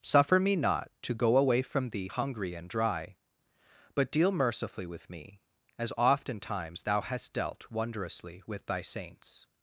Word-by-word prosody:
Suffer 145 +6 +7
me 195 +1 +4
not 165 - +1
to 120 - -1
go 115 +2 +4
away 130 -2 +5
from 130 -1 -2
Thee 100 -4 -4
hungry 100 -3 -3
and 85 +1 -11
dry; 105 -5 -1 0.8
but 135 -2 +2
deal 170 +5 +5
mercifully 120 - -1
with 85 -1 -11
me, 90 +3 -13 0.4
as 120 -1 -2
oftentimes 105 - +1
Thou 105 0 +2
hast 125 +2 -4
dealt - - -4
wondrously 105 -6 -5
with 105 -3 -7
Thy - - -1
saints. - - -5
115 Hz, 155 wpm, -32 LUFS, 95-130 Hz, 0.8 s, Suffer